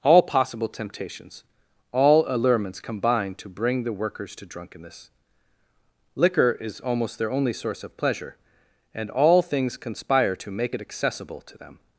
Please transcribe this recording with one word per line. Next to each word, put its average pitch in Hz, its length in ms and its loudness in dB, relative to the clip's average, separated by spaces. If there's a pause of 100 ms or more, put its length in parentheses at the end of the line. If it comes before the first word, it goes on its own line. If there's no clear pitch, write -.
All 170 200 8
possible 123 440 -2
temptations, - 760 -10 (480)
all 147 360 6
allurements 117 520 0
combine 107 580 -2
to - 140 -14
bring 117 340 -2
the 117 80 -4
workers 104 460 -6
to - 80 -14
drunkenness. 85 640 -16 (1040)
Liquor 139 380 4
is 110 260 -8
almost 120 400 -4
their 110 120 -2
only 131 200 0
source 104 320 -6
of 98 140 -16
pleasure, - 400 -4 (580)
and 110 140 -6
all 165 320 6
things 135 340 -2
conspire 113 640 0
to - 160 -12
make 120 240 -4
it 107 80 -6
accessible 104 640 -6
to - 140 -20
them. 73 220 -18 (200)